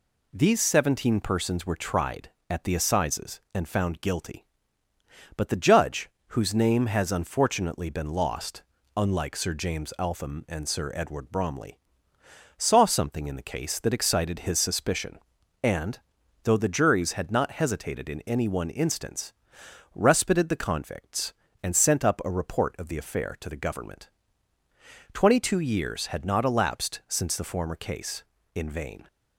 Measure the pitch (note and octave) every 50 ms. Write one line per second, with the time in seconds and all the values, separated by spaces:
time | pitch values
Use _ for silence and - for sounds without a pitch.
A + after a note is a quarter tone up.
0 | _ _ _ _ _ _ - F#2+ C3+ G3+ A#3 A3+ - - - D#3 C#3+ C#3+ C3+ -
1 | - B2 A2 G2+ - - G2 F2 - - F#2 F2 - F#2 E2 - - - - F#2
2 | D2 C2 A#1+ - - - _ _ _ _ E2+ E2 _ - F2+ E2 - - A#2 G#2
3 | E2+ D2+ - - - - - - _ _ - F#2+ E2+ - - G#2 F2+ F2 E2 -
4 | - G2 F#2 E2 - - - - _ _ _ _ _ _ _ _ _ _ _ _
5 | _ _ - - - - - - G#2+ - A2+ F#2 - - G#3+ G#3+ F2+ C2+ - -
6 | - _ _ _ _ _ - B2 G#2 G2 G#2 A2+ A2+ A2+ A2+ A#2+ B2 A2 G#2 G#2+
7 | G2 F2 G2+ F2+ - - - C#3 C#3 B2 - - F#2+ E2+ - - F2 E2 C#2+ E2
8 | D#2 D2 D#2 F#2 F2 C#2 A1 - - - - - _ _ _ _ _ _ _ G#2+
9 | G#2 G2+ F#2+ F2 D2+ C#2+ - - - F#2 E2 D2+ - F2+ D#2+ D#2 D2+ - - -
10 | F2+ F2 E2 - D#2 C#2 C#2+ D#2+ - - - D#2 D2+ - - - D2+ C#2 - E2+
11 | E2 - D#2 D2 C2 - - F#2+ F#2 E2 C#2 C2 G#1 G1+ - _ _ _ _ _
12 | _ _ _ _ _ - - - - - _ _ - - G#3+ A#3 A#3 - - -
13 | E2 C#2+ - D#2+ D2 C#2+ C2+ C2 - - - B1+ C2 D#2 - - - A#2 A2+ A2+
14 | - - - F2+ E2+ D#2+ F2 - - G2+ E2+ - - F#2 F#2+ - _ - F#2+ -
15 | - - - - _ _ _ _ _ _ _ _ - A#2+ F#2+ D#2+ D#2 F#2+ B2 -
16 | _ _ _ _ _ _ _ _ _ A2+ A2 G#2 A2+ G2+ F2 - D3+ E3 B2 F#2
17 | F2 - - - F2+ D#2+ G#2+ A#2+ C#3 - - - D#3+ C3+ G#2 E2+ - E2 C#2 B1
18 | C2 D2 C#2+ D2+ - - A#2 B2 A#2+ G#2+ F#2 F2+ E2+ E2 - - D#3+ D#3+ - -
19 | - - - - - - _ _ _ _ _ - - - - - - _ _ -
20 | F#2+ C3 D#3+ - - - F#3 E3+ F3 E3 D#3+ - - - E2+ D2+ - - - -
21 | _ _ - - - - _ _ _ _ _ _ - F#2 E2+ - - D#3 D3+ C#3
22 | - G#2+ G2 - - F#2 F2+ F#2 F2 - - - F#2+ - - - E2 E2 E2 D2
23 | - - - F#2+ B1+ G1+ - _ - - D2+ D2 - E2+ D2 C2+ A1+ G1+ G1+ -
24 | - _ _ _ _ _ _ _ _ _ _ _ _ _ _ _ _ - - -
25 | - - - - - G3+ A#3+ B3 - - G#3 F3+ E3 B2+ A2 F#2+ D2 A#1 A1 -
26 | - - - E2 - F#2+ G2 G#2 A#2+ C3 A#2+ A#2 G2+ C#2+ A1+ - - - - -
27 | _ _ - - F#2 E2+ - - E2+ - - F2 E2+ E2 E2 - - - D#2 -
28 | - - - - _ _ _ _ _ _ _ F#2 D#2+ D2+ D2 E2 D2+ B1 G#1 -
29 | - _ _ _ _ _ _